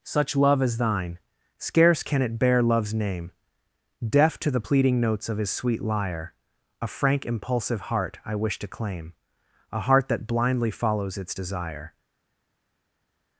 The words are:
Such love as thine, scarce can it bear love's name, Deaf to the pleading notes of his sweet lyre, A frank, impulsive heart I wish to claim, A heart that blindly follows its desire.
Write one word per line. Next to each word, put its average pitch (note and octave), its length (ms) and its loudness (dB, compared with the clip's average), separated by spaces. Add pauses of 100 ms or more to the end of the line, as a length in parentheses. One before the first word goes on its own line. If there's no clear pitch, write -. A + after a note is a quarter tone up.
Such - 320 0
love C#3 260 4
as A#2+ 160 0
thine, G2 420 0 (380)
scarce E3 440 4
can C#3 200 0
it A#2 180 -2
bear B2+ 240 4
love's A#2 300 2
name, F#2+ 380 -2 (760)
Deaf C#3+ 340 2
to D3+ 100 0
the B2+ 120 0
pleading C3 400 2
notes A2 280 0
of G#2+ 100 -2
his G#2 120 -2
sweet A#2+ 320 -2
lyre, F#2+ 520 -4 (460)
A A2+ 80 -4
frank, C#3 380 -2
impulsive A#2 560 -4
heart G2 420 -4
I A2 120 -6
wish G#2 240 -4
to G2+ 80 -8
claim, F2+ 460 -8 (580)
A G#2+ 80 -4
heart C3 280 4
that A2 200 -2
blindly A#2+ 420 0
follows G#2 480 -2
its F#2+ 160 -8
desire. E2+ 640 -8 (1400)